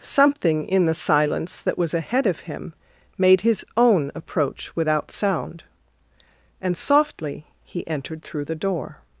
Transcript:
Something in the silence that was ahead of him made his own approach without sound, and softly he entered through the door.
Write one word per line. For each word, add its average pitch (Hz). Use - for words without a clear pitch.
Something 180
in 185
the 160
silence 151
that -
was 170
ahead 240
of 185
him 160
made 185
his 226
own 208
approach -
without 156
sound, 165
and 180
softly 220
he -
entered 160
through 147
the 160
door. 160